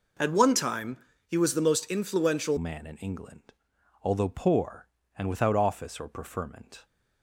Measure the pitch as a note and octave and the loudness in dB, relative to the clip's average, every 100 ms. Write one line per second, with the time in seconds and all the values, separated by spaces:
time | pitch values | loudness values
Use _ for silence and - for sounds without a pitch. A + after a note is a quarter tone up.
0 | _ _ D3+ F3 C4 B3 C3+ A2+ A2 B2+ | _ _ 0 4 4 4 0 -4 -6 -10
1 | _ _ _ E3 E3 D#3 D#3 D3+ - F#3+ | _ _ _ 0 2 2 2 2 0 -6
2 | F#3+ F#3 D#3+ D3+ D#3 C#3+ E2 - D#2+ D#2 | -2 0 2 0 -2 -2 -2 -8 -12 -10
3 | F#2+ F2 - - - _ _ _ _ _ | -8 -8 -12 -20 -20 _ _ _ _ _
4 | F#2+ G2+ G2 - F3+ C#3 E2 - - _ | -2 0 0 0 2 4 0 -10 -20 _
5 | _ - G2 F2+ A2 G#2 G#2 - - - | _ -6 -6 0 2 4 2 0 -14 -12
6 | D2+ - D#2+ - D#2 - - - _ _ | -12 -12 -10 -8 -8 -12 -20 -20 _ _
7 | _ _ | _ _